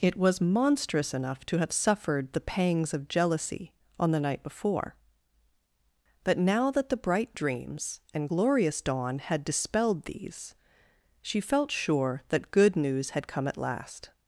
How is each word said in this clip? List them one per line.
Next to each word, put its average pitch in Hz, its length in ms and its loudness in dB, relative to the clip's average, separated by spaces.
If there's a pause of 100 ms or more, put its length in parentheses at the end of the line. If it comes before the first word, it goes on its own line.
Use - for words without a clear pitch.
It 180 140 4
was 190 260 4
monstrous 202 720 2
enough 131 320 -4
to 165 140 0
have 160 120 0
suffered 147 640 0
the 156 80 0
pangs 170 520 0
of 143 140 -6
jealousy 170 680 -2 (260)
on 170 120 2
the 160 80 2
night 143 220 -2
before; - 540 -4 (1300)
but 185 160 2
now 214 320 4
that 269 180 0
the 247 80 2
bright 202 380 0
dreams 135 680 -4 (120)
and 147 160 -2
glorious 185 540 2
dawn 131 380 -2
had 151 240 -4
dispelled 214 600 -2
these, - 500 -12 (680)
she - 200 -4
felt 285 300 0
sure 131 580 0
that - 240 -2
good 202 240 6
news 135 340 0
had - 160 -4
come 139 200 -4
at - 100 -4
last. - 540 -8 (160)